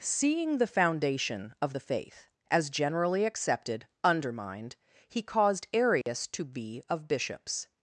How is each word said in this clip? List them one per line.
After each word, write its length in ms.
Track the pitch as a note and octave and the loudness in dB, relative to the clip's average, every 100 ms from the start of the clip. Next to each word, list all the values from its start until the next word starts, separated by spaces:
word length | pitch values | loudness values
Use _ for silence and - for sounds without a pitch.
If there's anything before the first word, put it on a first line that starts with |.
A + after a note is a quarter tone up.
Seeing 540 | - - C#4+ D#4+ D#4+ C#4+ | -4 0 2 2 0 2
the 80 | |
foundation 880 | A3+ - F3 D#3+ C#3+ C3+ - G#2+ G#2 - | 2 4 2 4 0 0 -2 -4 -10 -4
of 140 | C#3+ | -4
the 80 | C3+ | -4
faith, 480 | - A#2+ - - _ _ _ | -4 -4 -4 -18 _ _ _
as 200 | E3+ D3 | 0 2
generally 560 | C#3+ D3 E3 F3 F#3+ | 0 0 2 0 2
accepted, 600 | G#3+ - - A#2+ - A2+ - _ | 0 -2 -2 -2 -2 -8 -8 _
undermined, 760 | F3+ E3 C#3 A#2 G2+ G2 A#2 - _ _ _ | 2 2 0 -6 -8 -8 -12 -16 _ _ _
he 120 | A#3 | -8
caused 460 | G#3+ A3 G3+ F#3+ - | -2 4 4 2 -2
Arius 520 | A3+ B3 E3 A#2+ A#2+ - | 0 4 2 0 -6 -8
to 160 | - | -8
be 360 | D3 B2+ A2 A#2+ - | -6 -6 -8 -10 -6
of 200 | E3 D3+ | -6 0
bishops. 580 | C3+ - - - - - _ | -2 -2 -8 -8 -8 -10 _